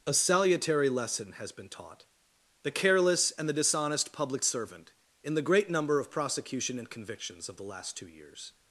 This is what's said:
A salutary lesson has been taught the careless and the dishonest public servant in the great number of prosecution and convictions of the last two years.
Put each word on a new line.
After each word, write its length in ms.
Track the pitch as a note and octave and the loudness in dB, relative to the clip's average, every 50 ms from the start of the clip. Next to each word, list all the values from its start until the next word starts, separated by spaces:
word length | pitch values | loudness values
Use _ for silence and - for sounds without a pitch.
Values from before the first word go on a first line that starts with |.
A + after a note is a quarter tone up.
| _ | _
A 80 | C#3+ C#3 | 2 2
salutary 720 | - - - F3+ F#3 G3 F#3 F3 E3+ - E3 D#3 D3 C#3+ C3+ | 2 4 6 4 6 6 4 4 4 2 2 2 4 4 4
lesson 440 | B2 B2 A#2 G#2+ - - A2 F#2+ - | 2 0 -2 -2 -4 -6 -6 -10 -10
has 180 | - A2+ F#2+ | -12 -12 -10
been 180 | - - G2 F#2+ | -10 -14 -16 -14
taught 360 | - - E2+ E2 - _ - _ _ _ _ _ _ _ _ _ _ _ - | -14 -14 -14 -16 -18 _ -20 _ _ _ _ _ _ _ _ _ _ _ -8
the 80 | D3 | -4
careless 580 | C#3 - F#3 F#3+ F#3+ F#3+ F3+ F3+ F3 D#3+ - - | -2 2 4 6 6 6 6 4 4 4 2 0
and 180 | - - D#3+ | 0 -2 -4
the 60 | D3+ C#3+ | -2 0
dishonest 580 | D3+ D3 - - D#3 D3+ D3 D3 C#3+ - - | 2 2 2 2 2 0 0 0 -2 -2 -4
public 320 | - - D3 C3 C3+ C3 - | -2 -4 -4 -4 -2 -2 -2
servant 500 | - - B2 A2 G2+ F2+ E2 E2+ - _ _ _ _ _ _ - | -2 -2 -2 -6 -6 -12 -18 -20 -20 _ _ _ _ _ _ -8
in 120 | C#3+ D#3 | -2 -2
the 80 | D#3 C#3+ | -2 2
great 260 | C#3+ F#3 G3+ G#3 F#3 | 4 4 4 4 4
number 300 | E3+ D#3+ D3+ D3 D3 C#3+ | 0 0 2 2 2 2
of 100 | B2+ - | 0 -2
prosecution 720 | - D#3+ D3 C3 - D3 B2 - C3+ B2+ - - B2+ B2 | -4 -4 -2 -2 -4 -6 -4 -6 -6 -4 -4 -4 -6 -6
and 100 | A2+ - | -10 -10
convictions 580 | - A#2 G#2+ F#2+ G#2+ - - - - E2+ E2+ | -12 -12 -10 -10 -10 -10 -10 -12 -12 -12 -12
of 100 | - F#2+ | -12 -12
the 60 | F#2+ G2 | -12 -12
last 320 | G2+ G2 F#2 F#2 - - | -12 -10 -10 -10 -10 -10
two 120 | - G2 | -10 -14
years. 460 | E2+ D#2+ D#2 D2+ C#2+ D2 - - - _ _ _ _ | -14 -16 -20 -20 -20 -16 -16 -16 -18 _ _ _ _